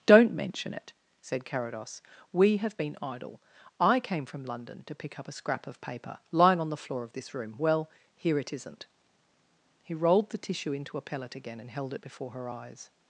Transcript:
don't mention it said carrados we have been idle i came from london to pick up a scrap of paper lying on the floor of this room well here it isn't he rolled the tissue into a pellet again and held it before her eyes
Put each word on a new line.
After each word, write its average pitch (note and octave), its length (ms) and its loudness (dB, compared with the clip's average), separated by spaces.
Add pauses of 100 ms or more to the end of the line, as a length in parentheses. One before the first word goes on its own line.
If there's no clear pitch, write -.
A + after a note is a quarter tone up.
don't A3 280 10
mention - 400 -6
it - 200 -12 (280)
said C3 240 -6
carrados A#2 560 -8 (300)
we G3+ 260 6
have G3+ 200 -4
been D3+ 260 -4
idle B2+ 400 -10 (380)
i A3 200 6
came D#3+ 260 -2
from C3+ 180 -10
london A#2+ 400 -10
to D3+ 120 -12
pick - 240 -12
up - 80 -12
a C#3+ 40 -12
scrap - 360 -6
of B2 120 -14
paper B2 380 -10 (140)
lying F3 280 6
on D#3 100 -2
the D3+ 80 -4
floor B2+ 260 -6
of A2+ 80 -14
this - 220 -12
room A2 240 -8
well D#3+ 320 0 (260)
here D#3 220 0
it C#3 160 -4
isn't - 320 -12 (1000)
he E3+ 100 -8
rolled E3+ 360 4
the - 80 -6
tissue - 340 -4
into C#3+ 260 -6
a C3+ 40 -6
pellet C3 340 -8
again A#2 240 -12
and A2+ 100 -14
held C3+ 240 -6
it C3+ 100 -8
before C3+ 300 -12
her B2 180 -8
eyes A#2+ 420 -12 (200)